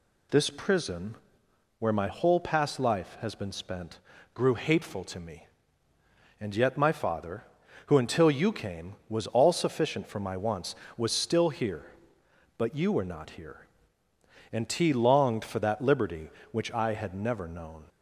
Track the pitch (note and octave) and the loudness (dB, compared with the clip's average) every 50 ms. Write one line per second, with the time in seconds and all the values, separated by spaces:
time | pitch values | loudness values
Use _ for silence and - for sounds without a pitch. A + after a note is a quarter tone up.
0 | _ _ _ _ _ _ - C#3+ D3 - C#3 - - - G3 F3+ - - F2+ E2+ | _ _ _ _ _ _ 2 2 2 2 -8 -6 -2 0 0 0 0 -4 -8 -8
1 | F2+ A2 A2+ - _ _ _ _ _ _ _ _ _ _ _ _ A2+ A2 G#2+ G#2 | -8 -10 -12 -14 _ _ _ _ _ _ _ _ _ _ _ _ 0 0 2 2
2 | G2 F#2+ - - - F3 F3 F3 F3 - - D#3 D3 C#3+ - - C3 A#2+ A2 F#2+ | 0 -2 -2 0 2 4 4 4 2 0 0 0 0 0 -2 0 0 0 0 0
3 | F#2 - - - - A2 - - G#2 G2 F#2 - - - F#2 F2 F2 D#2+ - - | -4 -10 -12 -8 -8 -8 -6 -6 -8 -8 -8 -10 -10 -10 -10 -10 -10 -12 -16 -20
4 | _ - - - - _ _ - B2 C3 A#2+ - - D3+ D#3 E3 D#3+ - - G2 | _ -20 -20 -20 -20 _ _ 0 2 2 2 2 0 0 0 0 0 -4 -10 -10
5 | F2 - - F#2 E2+ E2+ D#2 D#2 - _ _ _ _ _ _ _ _ _ _ _ | -10 -10 -12 -12 -12 -14 -16 -18 -20 _ _ _ _ _ _ _ _ _ _ _
6 | _ _ _ _ _ _ _ _ G#2+ G#2 G2 G#2+ A#2+ C3 - D3 C#3+ D#3 D#3+ - | _ _ _ _ _ _ _ _ -10 -4 0 2 2 2 4 4 2 2 2 2
7 | - F#2 E2 D2+ D2+ E2 F2+ A2 - _ _ _ _ _ - - - - D3 C#3 | -2 -2 -2 -2 -6 -10 -12 -12 -14 _ _ _ _ _ -20 -20 2 6 6 6
8 | A#2+ A2+ - E3+ E3 D#3 D3 B2+ E3+ A3+ - - - G2+ F2 E2 E2 F2+ G2+ - | 6 4 4 6 6 6 6 4 0 0 0 -2 -8 -8 -8 -8 -10 -12 -14 -18
9 | _ _ A2 A2 G#2 - - A#2+ C#3 F3 E3+ - - E3+ - - D#3+ - - G#2+ | _ _ -4 -4 -4 2 4 6 6 6 6 4 -2 -2 0 0 -2 -2 -2 -8
10 | F#2+ - - G#2+ G2+ F#2+ F#2+ F#2 F#2+ A2+ G#2+ F2+ E2 - - - - - - - | -8 -8 -8 -6 -6 -4 -4 -2 -2 -2 -2 -2 -6 -10 -12 -12 -18 -16 -4 -2
11 | A#2 A2 - - - - E3 E3+ E3+ E3 C3+ - C3 G#2 E2+ D2+ - - - - | -2 0 0 -2 0 2 4 4 4 2 0 -2 -4 -4 -4 -6 -12 -18 -20 -20
12 | - _ _ _ _ _ _ _ _ _ _ - A#2 A#2 - C#3 E3+ G#3 G3+ C3 | -20 _ _ _ _ _ _ _ _ _ _ -4 -4 -2 -2 -2 0 0 0 0
13 | F#2+ F2+ F2 D#2 D#2 - - - E2 D2 - - - _ _ _ _ _ _ _ | -2 -2 -8 -10 -12 -14 -14 -14 -14 -16 -16 -18 -20 _ _ _ _ _ _ _
14 | _ _ _ _ _ _ _ - - - - A2 A2+ - - - F3 D#3+ C#3 A#2+ | _ _ _ _ _ _ _ -20 -16 -6 -4 -4 -4 -4 -2 2 2 2 4 4
15 | A2+ A#2+ C3+ C#3+ C#3 B2+ A2+ A2 - - - A2+ G2 G#2+ G#2+ - - B2+ D3 C3 | 6 6 6 6 4 2 0 -2 -6 -6 -4 0 0 0 0 0 2 2 2 2
16 | G#2+ F2 E2+ D#2+ D#2 - - - - - - A2+ G#2+ - - A#2 A2 A2+ G#2+ G2+ | 2 -4 -4 -10 -12 -14 -18 -20 -20 -6 -6 -6 -6 -4 -4 -2 -2 -2 -2 -4
17 | G#2+ F#2+ F2+ F#2+ G#2 A#2 B2 G2+ F2 E2 E2+ F2+ E2 D#2 D#2+ D#2 D2+ D2+ _ _ | -6 -8 -6 -4 -4 -4 -4 -4 -6 -10 -10 -12 -12 -14 -16 -18 -20 -20 _ _